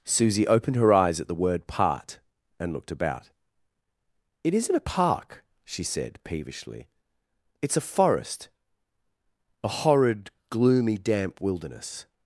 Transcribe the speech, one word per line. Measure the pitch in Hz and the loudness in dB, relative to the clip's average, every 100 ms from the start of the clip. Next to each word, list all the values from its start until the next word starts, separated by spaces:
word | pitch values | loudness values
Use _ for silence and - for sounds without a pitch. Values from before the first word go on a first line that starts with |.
Susie | - - 113 101 107 | -2 2 2 2 2
opened | 113 - | 2 2
her | 123 110 | 2 6
eyes | 101 90 82 | 6 4 0
at | - | -6
the | |
word | 85 90 87 - | -2 -2 -2 -6
part, | - 92 71 - - _ _ _ _ | 0 0 0 -8 -20 _ _ _ _
and | 87 | -6
looked | 76 - | -6 -8
about. | 82 82 62 _ _ _ _ _ _ _ _ _ _ _ _ | -4 -4 -4 _ _ _ _ _ _ _ _ _ _ _ _
"It | - | -2
isn't | 208 233 | 0 0
a | 349 | -2
park," | - - 180 104 - - _ _ | -2 0 0 0 -6 -20 _ _
she | - - | -14 -8
said | 85 - 60 - | -6 -6 -6 -10
peevishly, | - 82 65 - - 57 - _ _ _ _ _ _ _ | -8 -8 -8 -14 -14 -16 -16 _ _ _ _ _ _ _
"it's | 143 160 | -2 -2
a | |
forest | - - 185 87 - - - _ _ _ _ _ _ _ _ _ _ _ | -2 2 2 2 -4 -14 -16 _ _ _ _ _ _ _ _ _ _ _
a | 110 | -8
horrid, | - 160 143 123 107 98 _ _ | -2 2 4 4 0 -8 _ _
gloomy, | 113 123 127 113 107 | 2 4 4 2 -2
damp | 95 104 95 - | 0 -2 -2 -4
wilderness." | 98 90 78 58 - - - _ | -4 -4 -8 -14 -14 -16 -18 _